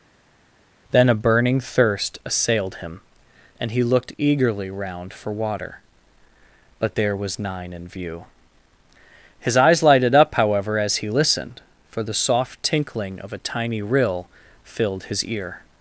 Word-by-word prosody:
Then 125 0 +6
a 120 - +5
burning 120 +4 +2
thirst 120 -5 0
assailed 105 -5 +1
him, 85 +1 -12 0.6
and 115 -2 -5
he 125 0 +1
looked 125 +1 0
eagerly 125 -10 0
round 95 -1 -9
for 105 - -8
water, 105 -3 -6 1.0
but - - -3
there 105 -2 0
was 100 -2 -4
nine 90 -3 -8
in 85 0 -13
view. 85 -3 -10 1.2
His 125 0 -1
eyes 160 +5 +6
lighted 135 -4 +6
up, 150 +1 +7
however, 105 0 +1
as 105 -1 +2
he 105 - -5
listened, 145 +8 +1 0.3
for 115 - -6
the 110 -1 -7
soft 120 +4 0
tinkling 110 - -2
of - - -14
a - - -8
tiny 115 -2 -4
rill 100 -6 -1 0.4
filled 95 -1 -4
his 100 - -2
ear. 100 -6 -7
110 Hz, 145 wpm, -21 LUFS, 95-125 Hz, 1.2 s, up